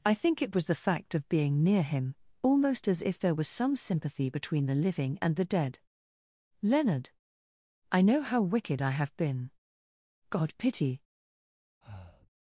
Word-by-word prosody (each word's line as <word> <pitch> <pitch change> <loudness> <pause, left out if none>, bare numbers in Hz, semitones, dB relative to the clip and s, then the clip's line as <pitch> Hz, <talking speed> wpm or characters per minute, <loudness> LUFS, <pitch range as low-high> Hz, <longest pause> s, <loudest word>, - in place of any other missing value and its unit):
I 210 +1 +4
think 325 +6 0
it 230 -9 -3
was 180 -4 +3
the 170 - -1
fact 185 -4 -2
of 150 -4 -3
being 145 -3 +2
near 190 +2 +4
him, 135 -2 -3 0.3
almost 275 -2 +3
as 185 -3 +2
if 190 -2 -2
there 180 -4 +1
was 155 -1 0
some 260 +4 +3
sympathy 150 - -1
between 150 +1 -2
the 135 - -1
living 150 -1 -1
and 165 -2 +1
the 190 - 0
dead. 160 -9 -1 0.9
Leonard 210 - +2 0.8
I 185 - +5
know 240 +10 +5
how 250 -3 +1
wicked 180 - -1
I 135 -1 +1
have 145 +1 -3
been. 135 -6 -3 0.8
God 160 -1 -2
pity 150 - -1
170 Hz, 160 wpm, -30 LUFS, 145-210 Hz, 0.9 s, I